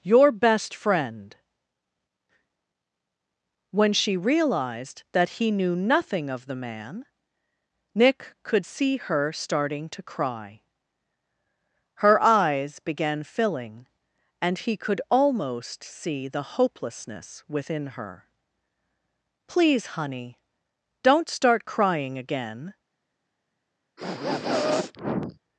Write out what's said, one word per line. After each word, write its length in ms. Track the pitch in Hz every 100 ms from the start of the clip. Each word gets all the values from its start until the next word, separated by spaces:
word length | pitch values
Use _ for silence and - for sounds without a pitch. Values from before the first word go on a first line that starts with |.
"Your 280 | 175 233 285
best 420 | 220 233 214 -
friend..." 640 | - 214 180 127 113 101 - _ _ _ _ _ _ _ _ _ _ _ _ _ _ _ _ _ _ _ _ _ _ _
When 240 | 185 214
she 240 | 202 - 185
realized 880 | 190 320 320 170 127 117 131 - _
that 260 | 185 180 -
he 140 | 226
knew 240 | 202 180
nothing 520 | 175 202 311 - 185 143
of 200 | 131 131
the 80 |
man, 500 | 127 123 110 107 196 277 _ _ _ _ _ _ _ _
Nick 400 | 202 247 - - _
could 240 | - 208
see 320 | 175 - 269 269
her 380 | - 151 147
starting 560 | - - 151 143 147 160
to 120 | -
cry. 600 | - - 139 117 104 107 _ _ _ _ _ _ _ _ _ _ _ _ _ -
Her 240 | 208 214
eyes 580 | 226 220 170 139 143 -
began 440 | - 156 151 151
filling 640 | 151 - 220 147 117 110 127 _ _ _ _ _
and 180 | 175 185
he 180 | - 214
could 240 | - 196 -
almost 720 | 247 285 240 139 120 - -
see 460 | - - 175 139 131
the 260 | 143 143 -
hopelessness 880 | 254 - 127 - - 104 - - -
within 380 | 147 - 156 143
her. 420 | 127 104 92 _ _ _ _ _ _ _ _ _ _ _ _ _
"Please, 500 | 359 320 262 - -
honey. 420 | 147 127 123 - _ _ _ _ _ _
Don't 240 | 254 302 330
start 380 | - 254 233 -
crying 520 | - 196 165 135 131
again." 560 | 123 139 117 110 170 - _ _ _ _ _ _ _ _ _ _ _ - - 175 - - - - - - - - - - - - _